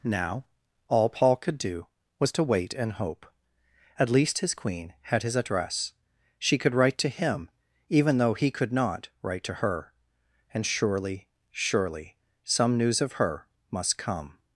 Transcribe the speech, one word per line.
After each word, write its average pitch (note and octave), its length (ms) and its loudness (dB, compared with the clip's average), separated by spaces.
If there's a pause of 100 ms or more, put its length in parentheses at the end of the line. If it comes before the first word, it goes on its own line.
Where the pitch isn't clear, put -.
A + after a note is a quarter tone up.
Now G2+ 420 -2 (420)
all A2+ 220 4
Paul B2+ 260 4
could D3+ 220 -4
do F2 300 -6 (320)
was C#3 140 2
to E3+ 100 0
wait G2 300 2
and A2+ 200 -4
hope. F2 320 -6 (720)
At B2 100 4
least C3+ 300 4
his - 160 -4
Queen F2 480 -8
had A2+ 200 0
his A#2 120 -4
address. F#2+ 580 -4 (460)
She - 180 2
could B2 180 2
write C3 240 4
to D3 100 0
him, B2+ 420 -4 (380)
even D3 300 4
though A#2 160 4
he C#3+ 160 2
could A#2 220 -2
not A#2+ 360 -2 (140)
write F#2 220 -4
to F#2 100 -6
her F2+ 380 -2 (600)
and A2 120 -2
surely, G2 640 -2 (220)
surely, E2 640 -4 (280)
some A#2+ 320 2
news A#2 240 2
of C#3 120 -2
her E2+ 340 -2 (240)
must - 280 -4
come. D#2 400 -8 (160)